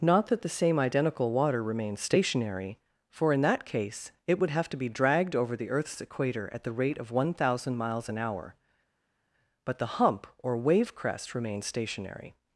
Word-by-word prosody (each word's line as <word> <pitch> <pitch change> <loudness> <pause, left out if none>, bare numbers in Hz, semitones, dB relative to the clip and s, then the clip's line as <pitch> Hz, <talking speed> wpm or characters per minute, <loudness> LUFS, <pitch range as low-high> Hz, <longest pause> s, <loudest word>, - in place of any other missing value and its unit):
Not 185 +6 +6
that 235 - +1
the 175 - -4
same 165 -2 +3
identical 140 -1 +2
water 130 -1 +2
remains 110 -2 -4
stationary, 110 - +1 0.3
for 160 -2 +2
in 140 -1 +4
that 150 - +3
case 105 -3 -5
it 175 +1 +3
would 185 -1 +3
have 165 +3 0
to - - -6
be 130 -2 -3
dragged 140 +10 +3
over 120 0 +1
the - - -7
earth's 150 +4 -2
equator 125 -8 -3
at 120 - -10
the 120 - -4
rate 130 +5 0
of 120 -1 -10
one 135 +8 +1
thousand 125 -2 0
miles 115 0 -3
an 110 - -4
hour, 110 -4 -5 1.1
but - - -4
the - - -3
hump - - +4
or 125 -1 -2
wave 170 - +4
crest - - -5
remains 105 -4 -4
stationary. 105 -4 -6
125 Hz, 185 wpm, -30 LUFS, 115-155 Hz, 1.1 s, Not